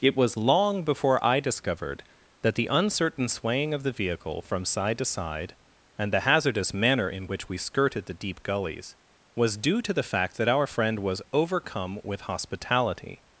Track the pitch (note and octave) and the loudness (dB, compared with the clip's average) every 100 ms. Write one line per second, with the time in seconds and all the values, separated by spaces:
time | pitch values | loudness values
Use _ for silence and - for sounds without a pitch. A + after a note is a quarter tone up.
0 | C3 C3+ A#2+ A2 A2+ E3 G3+ G3+ D#3 C#3 | 4 6 2 4 4 4 4 0 -2 2
1 | C3+ C3 A#2 C3+ C3+ - - E2+ C#2+ C#2 | 2 4 4 2 0 -2 -4 -4 -4 -8
2 | - - _ _ A2+ A2 A#2 C#3+ G#3 - | -12 -20 _ _ 0 2 0 2 0 0
3 | E3 - B2 - A2+ B2+ D3+ D3 C3+ A#2 | -2 0 -4 -2 -2 0 -2 -2 -4 -2
4 | F#2 E2+ D#2+ E2 - F#2+ F#2 - G2+ A#2 | -2 -2 -4 -8 -4 -4 -2 -2 -2 0
5 | C3 - E2 D#2 F2 - _ _ _ - | -2 -4 -4 -6 -8 -12 _ _ _ -4
6 | G#2 G2 B2+ D#3 C#3+ G#2+ F#2 G2 A#2 C3 | 0 2 4 4 4 0 -2 2 2 4
7 | F#2 F#2+ F#2 G2 - F2+ - - C#3 A#2 | 0 -4 -6 -6 -6 -6 -4 0 0 -2
8 | F#2+ E2+ G2 F2+ - G2+ F2+ D#2 - - | -8 -8 -6 -6 -4 -2 -2 -6 -14 -20
9 | _ _ _ - A#2 G#2 C#3 A3 A3+ E3 | _ _ _ 0 0 2 0 0 0 -2
10 | - G2+ F#2 - A2+ C3+ C#3 - A2 A2 | 0 0 -2 0 2 2 0 0 0 2
11 | G2 F#2+ - C#3+ E3 F3+ - G#2+ F#2 G2+ | -2 -2 -2 0 0 -2 -4 -6 -6 -6
12 | - G2 - F#2 - - - B2 A#2 - | -6 -6 -4 -6 -6 -10 0 2 2 -2
13 | - - _ _ | -10 -16 _ _